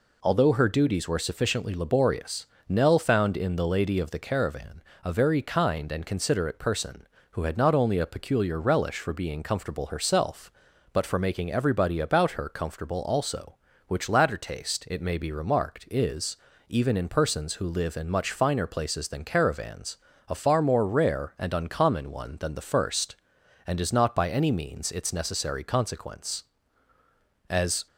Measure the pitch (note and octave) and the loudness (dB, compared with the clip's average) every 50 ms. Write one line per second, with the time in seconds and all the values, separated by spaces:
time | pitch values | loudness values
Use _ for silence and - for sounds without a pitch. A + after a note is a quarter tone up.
0 | _ _ _ _ - F#2 F#2 G2+ C3 D3+ C3 A2+ C3 G#2 - C#3 C#3+ C#3 G2+ F2 | _ _ _ _ 0 2 4 6 6 6 6 4 2 2 4 4 2 4 2 0
1 | - - E2 E2 - - - - A#2+ - - - - A2+ F#2+ E2+ E2+ D#2 - C3 | 0 -2 -2 -2 -2 -4 -2 -2 -2 0 0 -2 -4 -4 -4 -4 0 2 2 4
2 | C3+ A2+ E2+ - - - - - - _ _ _ _ - F#2 G#2+ C3 D3+ E3+ D#3 | 4 4 2 0 -6 -10 -10 -10 -10 _ _ _ _ -2 2 4 6 6 6 6
3 | - - A#2 G#2+ G#2 G#2 F#2+ - F#2+ F#2 F2 E2+ E2+ E2+ F#2 G2 G2+ F#2 G2 F#2 | 6 4 4 6 4 2 2 0 -2 0 0 0 0 2 2 2 2 2 2 0
4 | E2 D#2 - D#2+ - - C3+ C3+ A2+ D2+ - C#2 A1+ G#1 - E2+ - - - - | 0 -2 -4 -8 -4 -4 -2 0 0 -2 -2 -6 -12 -12 -16 -18 -20 -20 -20 -8
5 | - F2+ E2+ F#2+ B2+ D#3 D#3+ C#3+ - - - E3 E3+ A#2+ D#2+ D#2+ D2 D#2 D#2 D#2+ | -6 -2 2 2 4 4 4 2 0 0 0 2 2 2 0 -2 -4 -4 -6 -6
6 | D#2+ - G2+ F2+ - - D3 G2 E2 D2+ - _ - A#2 G#2+ - - C2+ C2 - | -4 -4 -4 -4 0 0 2 2 2 -2 -4 _ -2 -2 -2 -2 -4 -8 -10 -16
7 | - _ _ _ _ _ - F#2+ D#2+ D#2+ D#2+ A2+ C3 D#3 D#3 C#3 B2 A2+ G2+ F2 | -20 _ _ _ _ _ -6 -2 -2 0 2 4 4 4 4 4 4 4 4 2
8 | E2 - - F#2+ - - C#3 A#2+ G2+ F2+ D#2+ D#2+ D#2+ A#2+ D#3 D3 F#2 C#2+ - - | 0 0 -4 -12 -2 0 2 2 2 0 -2 0 2 2 2 2 2 -2 -6 -6
9 | - - D#2+ E2 F2+ D#2+ D2+ D#2 D#2+ - G#2+ G2 - - D2+ - C#2+ - F#2 F2+ | -6 -6 -4 -4 -4 -4 -4 -6 -2 -2 -4 -2 -2 -6 -6 -6 -6 -6 -6 -4
10 | - - F#3 F#3 - - - - - - _ _ _ _ _ _ _ _ _ G2 | 0 2 2 2 2 0 -4 -14 -20 -20 _ _ _ _ _ _ _ _ _ -2
11 | F#2 - - F2+ F#2 F#2+ F#2+ - F2 E2+ D2+ A#2+ C#3 D3 B2 G2+ F#2+ E2+ E2+ D#2+ | 0 0 -2 0 0 0 -2 -2 -4 -2 -2 0 0 2 2 2 2 2 2 -2
12 | D#2 D2 - E3 F3+ - - - D2 D2 _ - E2 E2 - - - D#2+ F2 F2+ | 0 2 2 2 2 2 -2 -6 -8 -8 _ -6 -6 -6 -6 -8 -8 -6 -4 -4
13 | - - A#2+ C#3+ - - - - - - - _ _ _ _ _ _ _ F#2 F2+ | -2 0 0 0 0 -2 -8 -8 -10 -14 -20 _ _ _ _ _ _ _ -4 -4
14 | - - G#2 B2+ D#3 D3 G#2+ - - - C2+ - - - - - - - F2+ F2 | -2 2 4 4 4 4 2 -8 -8 -10 -10 -8 -6 -6 -6 -6 -6 -6 -6 -4
15 | E2+ F2+ F2 E2 D#2 D#2+ D2+ D2+ D2+ G2 C#3+ B2+ - - _ - - - - C3 | -2 -2 -2 -2 -4 -4 -6 -4 -2 0 2 0 0 -2 _ -18 -14 -4 0 0
16 | B2 D2+ - D#2 - - - _ _ _ _ _ _ _ - A#2+ A#2+ B2+ A2+ F#2+ | 0 0 -2 -4 -6 -8 -8 _ _ _ _ _ _ _ 0 0 2 2 2 0
17 | F2 E2 - D3 D#3 - - - D2+ D#2 - - G2 F2 E2 F2+ E2+ E2 - E2 | 0 0 2 2 2 2 0 -4 -4 -6 -6 -4 -4 -2 0 0 -2 -2 -2 -4
18 | D#2+ E2+ F#2+ F#2+ - - - - C3 C#3 D3 B2 F2 - - E2+ D#2 D2+ - - | -4 0 -2 -2 -2 -2 0 0 2 2 2 0 -2 -4 -4 -6 -4 -4 -4 -6
19 | - - - C#2+ - - - F3 E3 G2+ C#2 - A1 A1 G#1 G1+ G1+ - - _ | -6 -8 -8 -10 -10 -2 0 2 2 2 0 -2 -8 -10 -12 -12 -12 -14 -14 _
20 | _ _ _ _ _ - F2+ - - C#3 D3+ D#3+ D#3 C#3 B2+ A#2 G#2+ F#2+ G#2+ C#3+ | _ _ _ _ _ -10 -10 0 2 2 4 4 4 4 4 4 4 2 2 2
21 | D#3+ A2 D2 C2+ C#2+ - _ - F#2+ F2+ F#2+ E2+ E2 D#2+ - - D#3 D#3+ A2+ D2+ | 2 2 2 0 -6 -8 _ -6 -4 -2 -2 -2 -2 -4 0 2 2 4 4 0
22 | C#2 C#2 C#2+ C2+ B1 - D#2+ - - D#2 D2 - - - - B2+ D2 - - - | -4 -6 -8 -10 -10 -10 -8 -6 -6 -6 -6 -8 -6 0 0 0 0 0 -2 -4
23 | - - - _ _ _ _ _ _ _ _ _ _ - F#2 E2+ F2+ - A#2 A#2+ | -4 -4 -8 _ _ _ _ _ _ _ _ _ _ -4 -2 0 0 2 4 4
24 | A#2+ A#2 - F#2+ F2 F2 - C3 D#3+ D#3 A#2+ E2+ D2 C#2 - - - - - F2 | 4 4 4 2 0 2 2 2 2 2 2 0 -2 -6 -10 -8 -8 -6 -6 -4
25 | - - - E2+ E2 - F#2 - - D2+ C#2+ C2 C#2+ - - B2+ A#2 - - - | -6 -4 -4 -4 -4 -4 -4 -4 -4 -4 -4 -4 -4 0 0 0 0 -2 -6 -10
26 | - - - - - - - - - _ _ _ _ _ _ _ _ _ _ _ | -10 -14 -14 -10 -8 -8 -8 -8 -10 _ _ _ _ _ _ _ _ _ _ _
27 | _ _ _ _ _ _ _ _ _ _ F#2 F2+ F2+ F2 - - - _ _ | _ _ _ _ _ _ _ _ _ _ 0 2 2 2 0 -4 -6 _ _